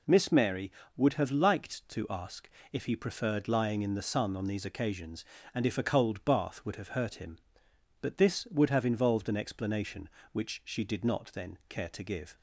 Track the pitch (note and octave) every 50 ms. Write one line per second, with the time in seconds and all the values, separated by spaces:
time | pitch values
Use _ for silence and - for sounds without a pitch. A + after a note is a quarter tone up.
0 | _ - E3 G3 - - F3 C#3+ A#2 G2+ F#2+ F#2 G2 G2 - - - - _ -
1 | B2+ C#3 - - D3 C3 C3+ C#3+ F3 G3+ F#3+ - - - - - _ - - A#2
2 | G#2+ - G2+ F2+ F2+ - - - - - _ - - - - A#2+ - - A#2 -
3 | - A2 - - A#2+ A2 G#2+ G#2+ F#2+ - A#2 A2+ A2+ G#2+ G#2+ G#2 G#2 G2+ G2+ G2+
4 | - - - C#3+ A2+ G2 F#2+ F#2 F#2+ G2 G2+ G2+ F#2+ F#2+ - - A#2+ A2 G2 F2+
5 | E2+ E2 E2 - - - - - - - _ B2+ A#2+ B2 - - A#2+ - - C#3
6 | A#2+ A2 G#2+ G2+ _ C#3+ C#3 G#2+ F2 F2 - - - G#2+ - - G2 - - C3+
7 | A#2+ G2+ - - F2+ E2 E2 - _ _ _ _ _ _ _ _ _ _ _ _
8 | - C3 - - F#3+ G3+ - - - A#3+ G3 D3 D3 C#3 C#3 C3+ A#2 B2 A#2+ A2
9 | B2+ B2 A2+ A2 - - G#2 G#2 A2 - - - A#2 G#2 G#2+ G#2+ G2+ - - F#2+
10 | - - _ - - - _ A2 G#2+ - - - _ - - - G#2+ - A#2 F#2+
11 | G#2+ A#2 A2 - A#2 - - - F2+ F2+ F2+ - _ _ - - F2+ E2 - -
12 | F#2+ G2+ G2+ E2 D2+ - - _